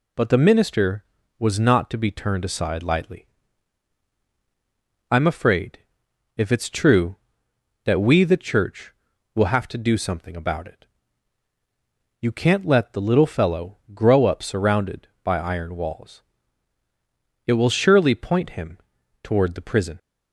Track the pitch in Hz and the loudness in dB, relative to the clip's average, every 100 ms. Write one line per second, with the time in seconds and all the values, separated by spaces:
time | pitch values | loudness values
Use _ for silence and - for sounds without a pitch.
0 | _ - 117 127 165 226 - - 95 104 | _ -6 0 4 4 4 2 0 -2 -2
1 | _ _ _ _ 110 98 117 123 - 113 | _ _ _ _ -2 0 2 2 0 -6
2 | 110 - 104 98 90 - 82 82 87 82 | -6 -4 -6 -4 -6 -6 -6 -6 -4 -4
3 | - 85 _ _ _ _ _ _ _ _ | -6 -20 _ _ _ _ _ _ _ _
4 | _ _ _ _ _ _ _ _ _ _ | _ _ _ _ _ _ _ _ _ _
5 | _ 123 160 - 127 90 - - _ _ | _ 0 0 0 0 0 -4 -16 _ _
6 | _ _ _ - 104 120 - - 165 101 | _ _ _ -6 -2 -2 -4 0 4 4
7 | 85 - _ _ _ _ _ _ - 95 | 2 -8 _ _ _ _ _ _ -2 0
8 | 104 165 175 180 - 110 92 - - _ | 4 4 4 0 0 -2 -2 -8 -20 _
9 | _ _ _ 110 98 123 - 120 113 113 | _ _ _ -2 0 0 -4 -4 -2 -2
10 | - 85 - 87 80 80 85 _ _ _ | -2 -8 -10 -8 -6 -6 -10 _ _ _
11 | _ _ _ _ _ _ _ _ _ _ | _ _ _ _ _ _ _ _ _ _
12 | _ _ 117 - 160 196 180 127 - - | _ _ -6 -2 0 0 2 0 0 -6
13 | 101 123 156 - 95 82 90 _ _ 98 | 2 2 2 0 -2 -2 -10 _ _ 0
14 | 113 135 113 82 - 98 104 104 95 - | 4 4 4 0 -6 -2 0 0 -2 -10
15 | _ _ - 85 85 90 85 87 82 80 | _ _ -4 -4 -4 -6 -8 -8 -8 -8
16 | - - _ _ _ _ _ _ _ _ | -18 -20 _ _ _ _ _ _ _ _
17 | _ _ _ _ - 117 120 - - 202 | _ _ _ _ -2 0 0 0 4 4
18 | 151 113 - 180 - - 87 87 _ _ | 4 -2 -2 -4 -4 -12 -12 -16 _ _
19 | _ _ - 104 92 87 - 113 82 82 | _ _ -4 0 0 -4 -2 -2 -2 -10
20 | _ _ _ | _ _ _